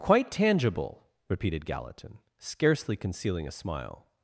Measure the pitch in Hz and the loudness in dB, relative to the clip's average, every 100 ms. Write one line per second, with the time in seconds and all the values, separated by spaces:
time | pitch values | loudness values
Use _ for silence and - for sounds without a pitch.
0 | - 220 254 - 214 196 123 80 62 - | 6 4 4 2 4 4 2 0 -6 -10
1 | _ _ _ 95 98 78 76 67 62 - | _ _ _ -2 0 -2 -4 -6 -6 -14
2 | - - _ _ - - 156 151 - 104 | -18 -20 _ _ -16 2 2 2 -2 -4
3 | 98 87 107 90 73 - 95 73 55 50 | -4 -4 -2 -2 -4 -8 -6 -6 -8 -14
4 | _ _ | _ _